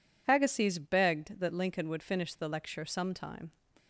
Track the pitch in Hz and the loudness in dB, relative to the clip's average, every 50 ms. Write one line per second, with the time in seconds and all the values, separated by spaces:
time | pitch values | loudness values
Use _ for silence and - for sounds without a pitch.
0 | _ _ _ _ _ - 269 277 277 269 - - 220 202 175 175 143 _ - 185 | _ _ _ _ _ 4 4 6 4 2 2 2 2 2 2 -2 -2 _ 4 6
1 | 196 180 165 151 156 - 202 190 180 170 - 175 185 185 175 - 156 160 160 160 | 6 6 4 2 -4 -10 -6 -2 -2 -2 0 0 -2 -2 -2 -2 -4 -2 -4 -6
2 | - - 202 185 175 - - _ 165 151 156 156 - - - - 160 - - 185 | -2 -2 -2 -2 -2 -4 -4 _ -4 -4 -4 -6 -6 -8 -10 -10 -8 -6 -4 -4
3 | 180 185 180 - - 151 - - 165 160 _ _ _ _ _ _ _ | -4 -4 -4 -6 -10 -12 -10 -12 -14 -16 _ _ _ _ _ _ _